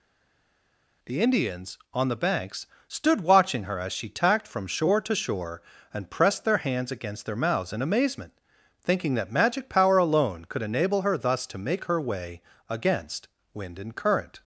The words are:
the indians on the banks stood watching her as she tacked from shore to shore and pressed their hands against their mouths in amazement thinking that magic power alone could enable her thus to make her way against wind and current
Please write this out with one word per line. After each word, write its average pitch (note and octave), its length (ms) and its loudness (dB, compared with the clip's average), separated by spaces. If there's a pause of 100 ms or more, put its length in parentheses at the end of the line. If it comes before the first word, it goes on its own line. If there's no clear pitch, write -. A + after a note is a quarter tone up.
(1040)
the C3 160 -2
indians A#2 560 0 (160)
on B2+ 160 2
the A#2 60 0
banks A2+ 520 -4 (200)
stood D4+ 340 2
watching F3+ 420 4
her F#2 160 -4
as F#2 120 -4
she - 180 -8
tacked G3+ 360 2
from G2 220 -6
shore G3 340 2
to G#3+ 140 -4
shore E2+ 460 -4 (320)
and G2 180 -6
pressed F#3 320 2
their G#3+ 140 2
hands B2+ 340 -2
against G#2+ 340 -8
their G#2+ 120 -4
mouths A#2+ 360 -2
in G#2+ 80 -4
amazement F3+ 540 -2 (480)
thinking F3 320 0
that G#2+ 180 0
magic A3 360 0
power F#3+ 280 4
alone D3 480 2
could - 180 -4
enable E3 400 0
her F#3+ 140 0
thus B2+ 320 -2
to - 100 -10
make B2+ 280 -4
her E3+ 140 0
way F2+ 420 -4 (260)
against A#2 600 -4 (260)
wind F#2 240 -8
and G#2+ 180 -10
current E3 440 -2 (180)